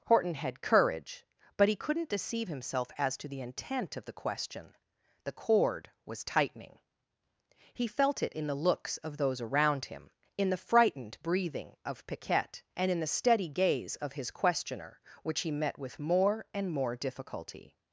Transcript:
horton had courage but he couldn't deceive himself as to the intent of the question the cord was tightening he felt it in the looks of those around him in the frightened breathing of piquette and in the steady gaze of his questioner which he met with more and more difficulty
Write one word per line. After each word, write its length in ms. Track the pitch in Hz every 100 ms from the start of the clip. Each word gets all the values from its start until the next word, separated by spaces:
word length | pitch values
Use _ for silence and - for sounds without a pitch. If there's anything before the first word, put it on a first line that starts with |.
| -
horton 280 | 233 175
had 260 | 147 147 127
courage 640 | - 214 127 82 - - _ _ _ -
but 120 | 202
he 60 |
couldn't 340 | 208 - 302 339
deceive 400 | 202 - 233 202
himself 420 | 139 - 131 123 -
as 200 | 139 -
to 100 | 143
the 140 | 135
intent 560 | 123 - - 269 180 127
of 80 |
the 80 | -
question 640 | - - 101 - 107 80 _ _ _ _ _
the 80 | -
cord 560 | - - 220 139 87 - _
was 180 | - 113
tightening 560 | - 160 143 113 - - _ _ _ _ _ _ _ _ -
he 120 | -
felt 380 | 240 - 277 277
it 80 | -
in 160 | - 151
the 80 |
looks 420 | 139 170 - - -
of 180 | 160 147
those 240 | 139 123
around 440 | 117 139 151 143
him 260 | - 71 71 _ _ -
in 140 | 196
the 120 | 180
frightened 540 | - 233 233 139 110 -
breathing 540 | 165 185 180 139 78 -
of 220 | 120 135 -
piquette 560 | 165 - 165 - - _ -
and 160 | 185
in 80 | 175
the 60 | 156
steady 420 | - 247 226 170
gaze 480 | 143 185 135 92 -
of 160 | 143
his 180 | 147 123
questioner 680 | - 180 165 - 113 80 - - -
which 180 | 160 156
he 100 | 165
met 260 | 147 151 -
with 220 | 131 -
more 460 | 151 180 196 220 -
and 180 | 202 190
more 240 | 151 127
difficulty 800 | 120 135 - - 98 82 - - _ _